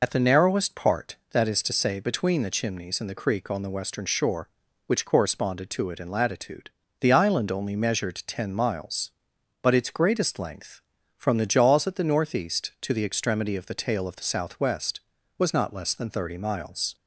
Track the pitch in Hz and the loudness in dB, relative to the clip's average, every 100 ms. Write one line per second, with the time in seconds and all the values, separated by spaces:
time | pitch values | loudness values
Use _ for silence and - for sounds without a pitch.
0 | 123 131 127 139 185 196 - - - 82 | 0 2 6 6 6 2 -2 0 0 0
1 | - - _ 123 110 104 - - 113 98 | -6 -20 _ 0 2 0 2 0 0 -2
2 | 123 - 180 175 117 - 113 90 87 - | -4 -2 0 0 0 -2 -4 -6 -4 -4
3 | 104 95 - 104 - 98 98 95 95 - | -4 -2 0 -2 -2 -4 -2 -4 -4 -6
4 | 98 - 135 85 - _ _ _ - 131 | -4 0 0 -2 -8 _ _ _ -2 -2
5 | - 135 104 - 104 92 95 - 95 85 | 4 4 4 0 -2 -4 -6 -4 -4 -4
6 | 87 101 120 92 - - - _ _ _ | -6 0 0 -2 -10 -12 -14 _ _ _
7 | 123 131 208 175 101 98 101 101 117 113 | 4 6 6 2 0 -2 -2 0 0 0
8 | 95 - - - 104 98 120 85 - - | -4 -6 -10 -6 -4 0 0 -2 -6 -6
9 | - _ _ _ _ _ 127 127 - - | -6 _ _ _ _ _ 4 4 2 0
10 | 175 220 - - 85 73 - - _ _ | 2 2 0 -2 -8 -8 -18 -20 _ _
11 | _ _ - 113 104 135 123 147 190 180 | _ _ 2 2 4 4 6 6 2 -2
12 | 160 151 156 113 85 - - _ - 113 | 0 2 0 -4 -2 -4 -6 _ -4 -2
13 | 104 - - 107 107 95 - - - 104 | -2 -2 -2 0 -2 -4 -6 -6 -2 -2
14 | 92 - - 98 87 - 135 90 - - | -4 -4 -4 -4 -6 -2 -2 -2 -6 -8
15 | _ _ _ _ 180 147 110 98 90 - | _ _ _ _ 0 2 -2 -4 -4 -4
16 | 117 110 85 87 104 98 73 - - - | -2 -4 -4 -4 -4 -4 -6 -6 -6 -6